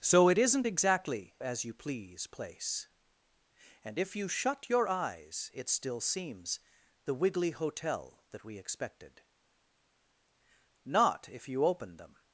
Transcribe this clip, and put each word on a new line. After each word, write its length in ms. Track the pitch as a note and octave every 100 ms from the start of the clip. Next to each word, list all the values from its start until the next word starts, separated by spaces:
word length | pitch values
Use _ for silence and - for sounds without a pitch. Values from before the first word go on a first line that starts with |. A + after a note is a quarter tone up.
So 260 | - F3+ F3+
it 100 | F3+
isn't 280 | B3 C4+
exactly 680 | A#3+ F#3 F#3+ F#3 D#3 A#2 F2+ _
as 260 | B2+ B2
you 80 | A#2+
please 540 | A2 D3 B2+ F#2 F2+ -
place, 640 | - G2 - - - - _ _ _ _ _ _ _ - -
and 120 | A2+ G#2+
if 200 | F#3 G3+
you 120 | G3
shut 400 | - B3+ C#4+ -
your 200 | A#3+ G3+
eyes 640 | F#3 D3 E2+ D#2 - -
it 160 | - -
still 300 | - C3+ A#2+
seems 600 | - F#3+ F3 G2 F2 - _ _ _ _ -
the 80 |
wiggly 380 | C3 F#3 F3 F3
hotel 720 | D3 D#3 - D#3+ G#2+ C2 _ _
that 120 | G#2+
we 140 | A2 G2+
expected. 640 | - - A#2+ _ D2+ - _ _ _ _ _ _ _ _ _ _ _ _ _ _ _ _
Not 460 | C3 F3+ A3 E2+ -
if 160 | B2 -
you 160 | C3
open 340 | D#3 F3+ G2 E2
them. 180 | D#2 - _